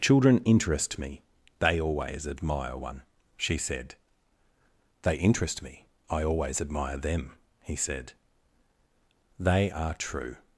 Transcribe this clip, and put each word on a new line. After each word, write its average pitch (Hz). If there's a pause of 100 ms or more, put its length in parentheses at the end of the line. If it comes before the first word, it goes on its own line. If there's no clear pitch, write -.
"Children 135
interest 98
me, 71 (380)
they 85
always 73
admire 69
one," 65 (340)
she -
said. 65 (1080)
"They 85
interest 90
me, - (240)
I 78
always 78
admire 73
them," 73 (240)
he -
said. 67 (1300)
"They 92
are 80
true." 64 (200)